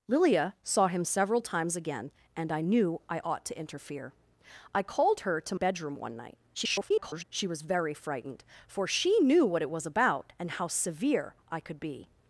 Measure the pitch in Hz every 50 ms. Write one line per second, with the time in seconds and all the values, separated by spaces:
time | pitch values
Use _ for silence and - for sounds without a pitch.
0 | _ - 233 311 370 320 208 156 147 190 - _ _ - - 220 190 180 175 180
1 | 175 - - 196 196 196 226 240 233 - - 170 160 175 170 180 165 160 143 113
2 | 110 143 _ _ _ _ _ - 165 156 160 156 160 175 220 240 208 170 165 -
3 | _ - 170 165 - 170 151 - _ - - - 156 151 - 139 - - 147 139
4 | 131 131 _ _ _ _ _ _ _ - - - - - - 196 196 - - -
5 | 294 392 440 - - 196 165 160 - - 196 185 185 185 196 170 160 147 143 110
6 | 113 113 117 117 120 117 - _ _ _ _ - - - - - 226 - 403 440
7 | - - 156 165 170 _ - - 208 180 170 147 156 156 190 180 165 151 147 -
8 | - 156 143 127 - 135 123 - - _ - - - _ - 196 190 - - -
9 | - 349 415 466 320 254 294 359 294 196 170 160 160 135 160 160 151 160 143 214
10 | 247 226 151 139 - - - - 175 170 - - 180 165 - - - 185 160 147
11 | 185 190 220 185 143 - - _ _ _ 165 160 - - 160 143 - 156 139 117
12 | - _ _ _ _